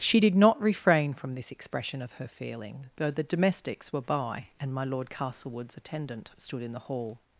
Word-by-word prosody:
She 230 - +7
did 215 -3 +7
not 210 +3 +8
refrain 175 -8 +5
from 130 0 -8
this 130 -3 -8
expression 135 - -6
of 125 - -10
her 130 - -10
feeling, 115 +3 -10
though 150 -1 -1
the 155 - -1
domestics 180 +4 0
were 145 - -1
by, 135 -3 -3
and 135 -2 -5
my 130 0 -3
Lord 130 -1 -4
Castlewood's 125 -2 -6
attendant 140 -8 -9
stood 130 -3 -8
in 120 0 -8
the 125 - -8
hall. 120 -4 -7
135 Hz, 195 wpm, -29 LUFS, 125-155 Hz, -, not